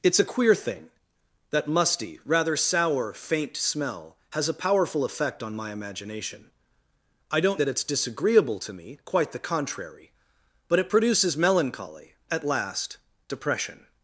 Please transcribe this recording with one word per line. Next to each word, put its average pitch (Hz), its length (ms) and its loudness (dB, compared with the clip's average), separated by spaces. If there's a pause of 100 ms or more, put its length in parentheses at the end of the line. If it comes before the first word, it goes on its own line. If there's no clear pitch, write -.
It's 180 160 4
a 196 140 2
queer 226 220 6
thing; 87 320 -8 (640)
that 151 160 -2
musty, 147 580 0
rather 160 320 0
sour, 143 560 0
faint 156 420 -4
smell 104 600 -4 (160)
has 151 180 -2
a 151 140 -6
powerful 175 420 2
effect 127 380 -4
on 110 120 -8
my 107 160 -8
imagination; 104 800 -10 (800)
I 156 100 0
don't 190 220 2
that 143 100 4
it's 131 160 -2
disagreeable 143 760 2
to 101 160 -10
me, 92 300 -14
quite 165 280 0
the - 80 -6
contrary, 127 720 -6 (560)
but 175 100 4
it 185 120 2
produces 214 460 4
melancholy, 135 760 0 (160)
at 165 160 -4
last, 113 520 -2 (300)
depression. - 600 -4 (160)